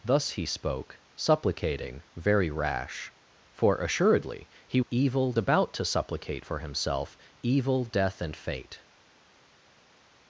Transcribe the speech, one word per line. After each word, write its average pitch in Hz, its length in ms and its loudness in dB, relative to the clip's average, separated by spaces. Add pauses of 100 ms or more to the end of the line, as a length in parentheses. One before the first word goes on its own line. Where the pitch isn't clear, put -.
Thus 135 280 2
he 85 140 -4
spoke, - 540 -6 (140)
supplicating, 76 880 0 (140)
very 95 340 2
rash; 73 640 -4 (380)
for, 104 260 4
assuredly, 87 720 0 (180)
he 127 220 2
evil 127 460 2
about 139 380 2
to - 100 -4
supplicate - 640 -2
for 78 160 -6
himself 71 580 -4 (240)
evil 131 440 2
death 95 340 0
and 78 160 -4
fate. - 480 -8 (1500)